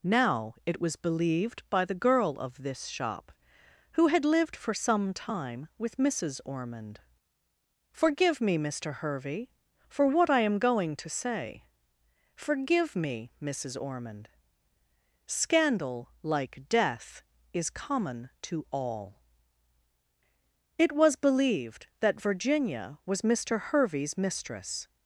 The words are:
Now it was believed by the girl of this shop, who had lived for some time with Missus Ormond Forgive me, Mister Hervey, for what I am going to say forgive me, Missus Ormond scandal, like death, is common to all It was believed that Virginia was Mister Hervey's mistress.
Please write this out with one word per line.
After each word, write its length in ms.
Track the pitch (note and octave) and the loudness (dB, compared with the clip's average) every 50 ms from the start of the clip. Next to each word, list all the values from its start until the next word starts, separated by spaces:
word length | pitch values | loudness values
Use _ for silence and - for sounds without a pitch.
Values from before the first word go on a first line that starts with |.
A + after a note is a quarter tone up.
| - | 0
Now 520 | F3 A3 B3 B3+ G#3 C#3 A2+ A2 A2+ - - _ | 2 2 4 4 4 2 0 -2 -6 -12 -6 _
it 160 | - E3+ - | -4 -2 0
was 140 | F3 E3 - | -2 -2 -2
believed 680 | _ - E3+ E3 E3 E3+ E3+ D#3+ E3 G3 A#3+ - - - _ | _ -2 -2 0 2 2 2 2 2 0 -2 -6 -12 -6 _
by 160 | - F#3 F#3 | 0 0 2
the 80 | F3+ G3 | 0 -4
girl 380 | F3+ - B3 C4 B3+ A3 E3 C3 - | 0 2 4 4 4 2 0 -2 -4
of 240 | - B2+ B2 - C3 | -8 -8 -8 -8 -8
this 240 | C#3 C3 - - | -8 -6 -6 -10
shop, 440 | - - - C3 A2+ G2 - - - - _ _ _ _ - - - - _ _ _ - | -10 -6 -4 -4 -4 -4 -6 -10 -18 -20 _ _ _ _ -20 -20 -20 -20 _ _ _ 2
who 140 | - E4 | 4 4
had 180 | D4+ D4+ E4+ C4+ | 4 4 4 4
lived 300 | D4 D#4 E4 E4 - - | 4 4 4 2 0 -4
for 180 | - - - G3+ | -8 -6 -6 -4
some 400 | - - - A3 G#3 G3+ G3 F#3 | -2 0 0 2 2 0 -2 -4
time 540 | - - - - F3+ C#3 B2 A#2+ A#2+ D3 - _ | -6 -6 -6 -6 -4 -4 -6 -8 -8 -10 -14 _
with 220 | _ A3 A3+ - - | _ -8 -6 0 0
Missus 420 | C4 C#4+ C4 - F#3 D3+ C3 - - | 0 2 2 0 -4 -4 -6 -6 -8
Ormond 580 | - C#3 C3 B2 A#2+ A#2+ A2+ A2 G#2 G#2 - _ _ _ _ _ _ _ _ _ _ _ _ _ _ _ _ _ _ | -8 -6 -6 -6 -8 -8 -10 -10 -12 -12 -14 _ _ _ _ _ _ _ _ _ _ _ _ _ _ _ _ _ _
Forgive 500 | _ - - D#4+ C#4+ - F#4 F4 D4+ - | _ 2 2 2 4 4 2 2 4 2
me, 160 | A#3 G3+ F3 | 2 2 2
Mister 360 | D#3 D3+ D3 C#3+ - - D#3+ C#3 | 2 0 -2 -4 -4 -6 -6 -6
Hervey, 560 | - - D3+ C#3+ C3+ C3 C#3 D3 G3+ B3 _ _ _ _ _ _ _ _ | -4 -4 -4 -4 -4 -4 -6 -6 -6 -8 _ _ _ _ _ _ _ _
for 200 | _ - - C#4+ | _ 2 4 4
what 220 | C4+ C4+ E4+ F4 E4 | 4 6 4 4 6
I 100 | C#4+ B3+ | 6 4
am 180 | A3 G#3 G#3 G3+ | 4 4 2 2
going 360 | A#3+ B3 B3 A3 F3+ D#3+ D3 | 2 2 4 2 0 0 -4
to 120 | - - D#3+ | -6 -8 -8
say 540 | - - - B3 A#3 F#3 B2 G2 - - _ _ _ _ _ _ _ _ _ _ _ _ _ _ _ | -8 -6 -4 -4 -4 -4 -6 -8 -10 -14 _ _ _ _ _ _ _ _ _ _ _ _ _ _ _
forgive 600 | - - - D4 C4+ C4+ C4 E4+ F4 E4+ D4+ - | -10 -2 -2 -2 -2 2 2 2 2 2 0 -2
me, 360 | F#3 D#3+ C#3+ B2 A2 A2+ B2 _ _ | -2 -2 -2 -4 -6 -8 -12 _ _
Missus 380 | D3 D3 C3+ - - C3+ B2 | -6 -6 -6 -6 -8 -8 -6
Ormond 520 | - C3 C#3 C3 B2 A#2+ A2+ G#2 G#2 G#2 - _ _ _ _ _ _ _ _ _ _ _ _ _ _ _ _ _ _ _ | -6 -6 -6 -6 -8 -8 -10 -12 -14 -16 -18 _ _ _ _ _ _ _ _ _ _ _ _ _ _ _ _ _ _ _
scandal, 840 | - - - - - E4+ D#4+ D#4+ D4 B3 F#3 D3+ B2+ B2 A#2+ A#2+ - - _ - | -8 -4 -4 0 4 4 4 4 4 2 0 -2 -4 -6 -6 -8 -12 -20 _ -2
like 440 | D#3 D#3 C#3+ C3+ - - C3+ C3+ | 0 0 0 0 -4 -8 -18 -2
death, 540 | _ A3 A#3 G#3 D3 A#2 A2 - - - - _ _ _ _ _ _ - | _ 2 4 4 2 0 -4 -12 -20 -20 -20 _ _ _ _ _ _ -4
is 160 | F3 E3 - | -4 -4 -4
common 600 | _ - - - C#4+ C4 G3 C#3 A#2+ A#2 A#2+ B2+ _ _ | _ -8 -6 -4 -2 -2 -2 -2 -4 -8 -10 -14 _ _
to 240 | - - F3 D#3 - _ | -10 -6 -6 -6 -6 _
all 500 | - C#3 C3 B2 A2+ G#2+ G2+ G2+ G#2 _ _ _ _ _ _ _ _ _ _ _ _ _ _ _ _ _ _ _ _ _ _ _ _ _ _ _ _ _ _ _ _ - | -4 -4 -4 -4 -4 -6 -8 -12 -16 _ _ _ _ _ _ _ _ _ _ _ _ _ _ _ _ _ _ _ _ _ _ _ _ _ _ _ _ _ _ _ _ 2
It 120 | E4 E4 | 2 2
was 240 | D4 D4 D#4 D#4 C4+ | 6 6 6 6 6
believed 720 | _ - C#4 C4 B3+ C4+ C4 G#3+ D3 A#2+ A2+ - - - _ _ _ | _ 4 4 4 6 4 2 2 0 -2 -6 -12 -16 -20 _ _ _
that 200 | - G#3 F#3+ G#3+ | 2 2 2 2
Virginia 760 | - G#3 G3 F3+ - B3+ D4 D4+ C4+ G3+ C3+ A2+ F#2+ G#2 C#3+ - _ | -2 -2 -2 0 0 0 2 2 2 -2 -2 -4 -6 -8 -12 -12 _
was 180 | - G3 F#3 - | -4 -4 0 2
Mister 360 | A3 A#3+ A3 - - A#3 G#3 | 2 2 2 0 -2 -4 -4
Hervey's 580 | - - - D4+ C4 G3 D3+ C#3 C#3+ D3+ - | -2 0 2 2 2 2 0 -2 -2 -2 -2
mistress. 680 | - F#3+ F#3+ - - - - A#2+ G2 F#2+ - - - - _ _ _ _ | -2 -2 -2 -2 -4 -8 -8 -10 -10 -8 -8 -10 -10 -10 _ _ _ _